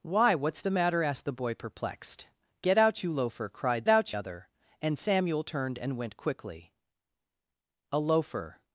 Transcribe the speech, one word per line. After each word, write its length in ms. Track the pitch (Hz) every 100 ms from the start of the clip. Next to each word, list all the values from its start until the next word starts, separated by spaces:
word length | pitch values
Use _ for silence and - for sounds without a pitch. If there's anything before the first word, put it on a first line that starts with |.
"Why, 300 | 156 196 233
what's 280 | 165 147 -
the 100 | 196
matter?" 320 | 190 175 170
asked 220 | 151 135
the 60 | -
boy 220 | 127 120
perplexed. 720 | 117 113 - 101 - - - - _ _ _
"Get 120 | 180
out, 280 | 196 220 214
you 80 | 175
loafer!" 380 | 147 120 - 107
cried 360 | - 127 120 160
out 280 | 220 214
other. 340 | 104 95 87 - _ _ _
And 180 | 156 147
Samuel 460 | - 190 180 151
turned 340 | 160 151 131 123
and 200 | 135 123
went 180 | 117 -
quickly. 560 | 156 135 101 82 82 _ _ _ _ _ _ _ _ _ _ _ _
A 80 | 147
loafer! 600 | 151 160 156 113 80 - _